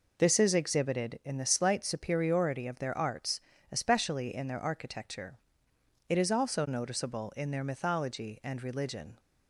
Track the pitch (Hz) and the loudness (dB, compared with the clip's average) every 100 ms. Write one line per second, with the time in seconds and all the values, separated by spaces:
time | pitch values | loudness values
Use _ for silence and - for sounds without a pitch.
0 | _ _ 170 - 214 180 151 151 135 123 | _ _ 4 6 6 4 4 2 2 0
1 | 117 - 143 135 131 - 180 202 - 160 | -2 -6 -6 -4 0 4 4 2 -2 -6
2 | - 170 165 175 170 131 123 123 131 - | 0 2 4 2 2 -2 -6 -4 -4 0
3 | 156 113 - - _ - _ 131 - 233 | -2 -2 -6 -6 _ -20 _ -4 2 2
4 | - 139 123 117 135 127 151 156 127 - | 2 -2 -4 -4 -4 -4 -4 -4 -6 -10
5 | - - 95 127 _ _ _ _ _ _ | -8 -10 -10 -14 _ _ _ _ _ _
6 | _ 175 180 220 262 - 143 127 120 123 | _ 2 4 2 2 0 0 0 -2 -4
7 | 127 117 107 - 143 139 139 131 175 170 | -4 -4 -6 -4 -2 -2 -2 -2 0 0
8 | 139 - 110 110 135 127 127 127 139 107 | -2 -4 -8 -8 -6 -4 -4 -2 -4 -4
9 | 82 113 _ _ | -10 -16 _ _